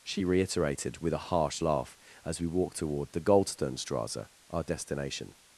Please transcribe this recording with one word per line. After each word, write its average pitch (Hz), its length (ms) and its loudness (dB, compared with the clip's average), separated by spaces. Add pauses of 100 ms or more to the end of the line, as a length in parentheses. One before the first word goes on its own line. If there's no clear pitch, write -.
she - 200 -4
reiterated 90 760 2
with 80 140 0
a 76 40 -2
harsh 78 440 0
laugh 73 380 0 (280)
as 82 160 -4
we 85 60 -2
walked 85 300 0
toward 73 360 -4
the 85 80 -4
Goldsternstrasse, 67 1080 2 (220)
our 85 120 -2
destination. 71 720 -6 (220)